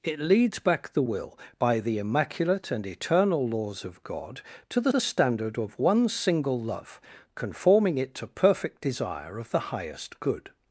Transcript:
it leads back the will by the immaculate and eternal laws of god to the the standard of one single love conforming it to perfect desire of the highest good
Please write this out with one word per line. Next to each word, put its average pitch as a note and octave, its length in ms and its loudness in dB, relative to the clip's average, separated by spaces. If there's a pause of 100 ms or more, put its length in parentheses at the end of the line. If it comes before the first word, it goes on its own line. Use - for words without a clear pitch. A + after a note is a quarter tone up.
it D#3 160 -4
leads G3+ 380 2
back - 360 0
the C#3+ 100 2
will G2 360 -4 (200)
by A#2+ 240 2
the G#2+ 160 0
immaculate D3+ 720 0
and G#2+ 140 -4
eternal E3 600 2
laws G#2+ 380 -4
of F2+ 180 -12
god E2+ 380 -10 (300)
to B3 100 0
the B3+ 140 0
the C4 140 2
standard A2+ 580 0
of G#2+ 220 -6
one G#3+ 280 4
single C#3+ 520 0
love A2 400 -8 (340)
conforming F3 640 4
it C3 160 -4
to - 140 -10
perfect - 540 0
desire F2+ 540 -4
of A2+ 140 -10
the - 240 -2
highest E2 460 -10
good - 300 -4 (200)